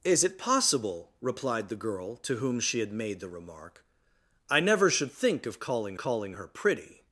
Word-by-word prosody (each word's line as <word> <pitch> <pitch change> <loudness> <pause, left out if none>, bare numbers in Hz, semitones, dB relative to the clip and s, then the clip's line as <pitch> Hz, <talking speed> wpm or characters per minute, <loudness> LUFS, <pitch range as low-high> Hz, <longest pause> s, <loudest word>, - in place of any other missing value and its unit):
"Is 175 -2 +6
it 185 +1 -1
possible!" 260 - +2
replied 125 -4 -3
the 115 - -5
girl 105 -1 -6
to 130 +1 -3
whom 125 -1 -2
she 120 +1 +1
had 105 -2 -3
made 105 -3 -5
the 95 - -11
remark. 85 -1 -17 0.6
"I 145 - +7
never 200 +2 +6
should 145 -6 +2
think 250 -2 0
of - - -8
calling 110 -7 -4
calling 105 -7 -4
her - - -12
pretty." - - -2
120 Hz, 185 wpm, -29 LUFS, 100-155 Hz, 0.6 s, I